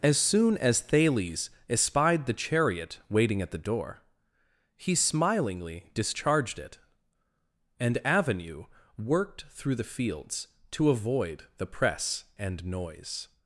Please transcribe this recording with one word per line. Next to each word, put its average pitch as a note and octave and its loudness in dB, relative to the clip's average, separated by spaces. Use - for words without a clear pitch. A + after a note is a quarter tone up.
As D3 6
soon A3 4
as A#2+ 2
Thales B2 2
espied D3 2
the B2 -2
chariot G#2+ -2
waiting G#2+ 4
at F2+ -4
the D#2+ -8
door, G#2 -4
he - -2
smilingly A2 -2
discharged C#3+ 0
it, - -16
and A#2+ 0
Avenue G2+ 0
worked E3 -2
through - -4
the A#2 -4
fields - -6
to D3+ 4
avoid A2 0
the F#2 -6
press - -2
and F#2 -6
noise. F2+ -8